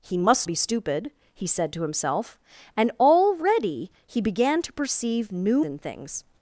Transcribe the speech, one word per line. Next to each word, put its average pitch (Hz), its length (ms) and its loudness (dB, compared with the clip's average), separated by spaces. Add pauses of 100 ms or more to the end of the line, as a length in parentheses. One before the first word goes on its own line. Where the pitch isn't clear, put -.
He - 160 -6
must 202 300 4
be 170 80 4
stupid, 196 560 -4 (240)
he 185 120 -8
said 165 260 -2
to 170 100 -6
himself, 151 540 -4 (400)
and 226 140 2 (100)
already 320 920 4 (160)
he - 140 -4
began 240 420 0
to - 100 -10
perceive 233 600 -4
new 214 320 0
in 147 140 -6
things. - 460 -12 (180)